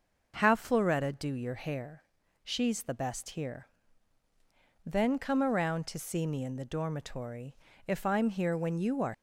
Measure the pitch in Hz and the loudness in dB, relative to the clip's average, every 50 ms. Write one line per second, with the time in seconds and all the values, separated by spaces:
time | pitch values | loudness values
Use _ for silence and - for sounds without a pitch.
0 | _ _ _ _ _ _ - - 208 214 226 - - - 247 226 208 180 156 139 | _ _ _ _ _ _ -2 2 4 4 4 4 2 2 2 4 6 4 4 4
1 | 139 139 143 139 - 143 135 123 120 120 127 - - 156 147 131 120 147 156 - | 2 0 -2 -2 -4 -4 -2 -2 -4 -4 -6 -4 -4 -4 -4 -4 -6 -10 -14 -18
2 | _ _ _ _ _ _ _ _ _ - - - 247 240 220 - - - 135 - | _ _ _ _ _ _ _ _ _ -6 0 0 2 2 0 -2 -4 -6 -4 -4
3 | 135 127 123 - - - - 165 151 123 - - - _ _ _ _ _ _ _ | -4 -4 -4 -6 -10 -8 -6 -6 -6 -6 -6 -10 -16 _ _ _ _ _ _ _
4 | _ _ _ _ _ _ _ _ _ _ _ _ _ _ _ _ _ 165 160 202 | _ _ _ _ _ _ _ _ _ _ _ _ _ _ _ _ _ -2 2 2
5 | 214 240 277 269 - - 277 269 277 269 233 185 170 160 165 165 160 - - 160 | 4 4 2 0 0 0 2 4 4 4 4 2 2 2 0 -2 -4 -4 -8 -10
6 | - - - 170 160 160 151 135 127 131 131 131 135 123 - 160 160 160 156 143 | -8 -4 -2 0 0 0 0 -2 -2 -4 -4 -6 -6 -6 -4 -2 -2 -2 -4 -4
7 | - - - 131 120 120 120 120 123 139 - - - - - - - - 190 - | -6 -8 -8 -8 -8 -8 -8 -10 -12 -14 -16 -18 -20 -20 -20 -12 -2 -2 -2 0
8 | - 196 196 214 226 226 196 185 180 170 170 165 165 165 165 170 180 226 269 277 | 2 2 4 4 4 2 2 2 2 2 2 2 0 0 0 0 0 0 0 0
9 | 196 123 110 _ | 0 -2 -2 _